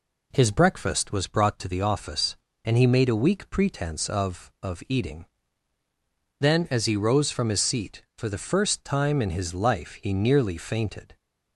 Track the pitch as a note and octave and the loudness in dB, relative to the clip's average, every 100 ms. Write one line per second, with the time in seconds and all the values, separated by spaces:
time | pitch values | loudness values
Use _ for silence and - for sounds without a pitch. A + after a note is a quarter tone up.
0 | _ _ _ - A#2 G#2 F3+ - G2 D2+ | _ _ _ 2 2 4 2 2 -4 -4
1 | - G2+ - G#2+ G#2 - F#2 F2+ G2+ G2+ | -4 -4 -2 2 2 0 -6 -2 0 -2
2 | - D#2 - - _ _ - A#2 B2+ B2+ | -6 -4 -6 -6 _ _ 0 4 6 6
3 | B2 A2 C#3+ - - - G2 - E2+ D#2 | 4 2 2 0 -4 0 0 -2 -8 -6
4 | - G2+ F#2+ F2+ - _ G2 F2 - C3 | -4 -2 -2 -6 -18 _ -8 -8 -4 -4
5 | E2 D#2 - _ _ _ _ _ _ _ | -4 -10 -18 _ _ _ _ _ _ _
6 | _ _ _ _ C#3+ E3 E3+ A#2+ A2+ G#2 | _ _ _ _ 2 2 0 -2 0 0
7 | A2 C#3 D3 - A#2 G2+ - B2+ F#2+ - | 2 2 2 -2 -2 0 -2 -4 -6 -14
8 | _ - A2+ G2 - F#3 G#3 - - C#3+ | _ -8 -6 -6 -2 0 0 -4 -2 0
9 | C#3+ D3 G2+ E2+ F2 F2 A2+ G2 - - | 2 0 0 -2 -4 -2 0 0 -6 -8
10 | G2+ G2 A2 C#3+ A2 E2 - A2+ G#2+ - | -2 0 4 4 2 -6 -6 -4 -4 -6
11 | - - _ _ _ | -18 -20 _ _ _